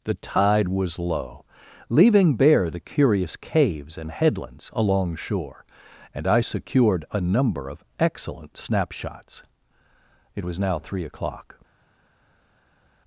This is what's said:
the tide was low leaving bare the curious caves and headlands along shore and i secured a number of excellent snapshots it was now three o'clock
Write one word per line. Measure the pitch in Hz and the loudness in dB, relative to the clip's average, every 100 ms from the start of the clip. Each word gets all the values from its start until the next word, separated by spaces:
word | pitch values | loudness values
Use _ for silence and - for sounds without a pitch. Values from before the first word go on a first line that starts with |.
the | - | -4
tide | 101 - - 101 107 92 | -6 -2 2 4 2 2
was | 95 92 87 | 0 -2 -2
low | 87 78 65 - _ _ - - - | -2 -2 -4 -14 _ _ -20 -20 -2
leaving | 123 226 202 180 | 4 6 6 4
bare | 123 139 135 87 | 4 4 4 2
the | 85 | -6
curious | - - 135 101 90 | -6 0 2 2 -2
caves | - - 160 127 76 71 85 | -8 -2 2 2 0 -10 -12
and | 80 | -12
headlands | - 156 92 62 64 - | 0 0 0 -10 -14 -8
along | - 104 98 90 82 | -2 2 2 0 -4
shore | - 101 71 - _ _ - - - | -4 -6 -6 -14 _ _ -20 -20 -12
and | 76 | -6
i | 87 110 | 0 0
secured | 120 101 - 131 117 90 - | 0 -6 0 4 4 2 -2
a | 104 | -2
number | 87 107 135 73 67 | 0 2 0 -2 -8
of | 73 _ - | -12 _ -2
excellent | 165 - - 76 78 - | -2 -2 -10 -10 -14 -16
snapshots | - 107 90 - - - - - _ _ _ _ _ _ _ _ _ | -2 -2 -2 -6 -10 -12 -20 -20 _ _ _ _ _ _ _ _ _
it | - | -8
was | 92 87 | -6 -2
now | 98 82 | 0 -2
three | - 98 | -4 -6
o'clock | 78 - 80 76 - - _ _ _ _ _ _ _ _ _ _ _ _ _ _ | -6 -6 -6 -8 -18 -20 _ _ _ _ _ _ _ _ _ _ _ _ _ _